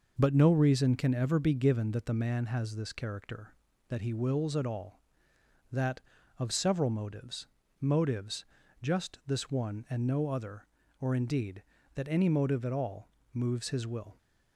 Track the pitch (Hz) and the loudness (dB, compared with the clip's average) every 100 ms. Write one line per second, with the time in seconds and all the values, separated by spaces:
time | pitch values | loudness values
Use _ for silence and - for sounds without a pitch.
0 | _ - 139 139 156 165 147 131 131 123 | _ 0 4 8 8 8 6 6 4 2
1 | 139 123 131 160 151 135 135 120 110 113 | 2 0 0 2 2 2 2 2 0 -2
2 | - 113 117 120 113 123 110 107 107 - | -2 -2 0 -2 -2 -4 -4 -6 -8 -8
3 | 113 101 - 110 107 _ _ _ _ 117 | -8 -8 -10 -14 -16 _ _ _ _ -6
4 | 113 110 123 143 156 151 127 107 95 _ | -4 -2 0 0 0 -2 -2 -6 -10 _
5 | _ _ _ _ _ _ _ 120 131 127 | _ _ _ _ _ _ _ -4 -2 -4
6 | _ _ _ - 123 - 185 180 131 110 | _ _ _ -6 -4 0 0 2 0 0
7 | 104 107 120 - - _ _ _ 139 147 | -6 -10 -12 -14 -14 _ _ _ 0 2
8 | 160 110 101 - - _ _ _ 127 180 | 2 -2 -6 -12 -12 _ _ _ -2 -2
9 | - - - 135 - 135 113 104 117 120 | -4 -14 -6 -4 -2 -4 -4 -6 -6 -2
10 | 120 139 151 131 107 101 _ _ _ _ | 0 0 0 -4 -6 -14 _ _ _ _
11 | 131 127 120 143 104 95 _ _ _ - | -2 0 0 -2 -2 -10 _ _ _ -10
12 | 139 160 185 151 139 135 123 135 120 95 | -2 2 4 4 2 0 -2 -4 -4 -8
13 | - _ _ 120 120 120 - 131 113 117 | -18 _ _ -4 -2 -2 -2 -4 -4 -8
14 | 104 - _ _ _ | -10 -20 _ _ _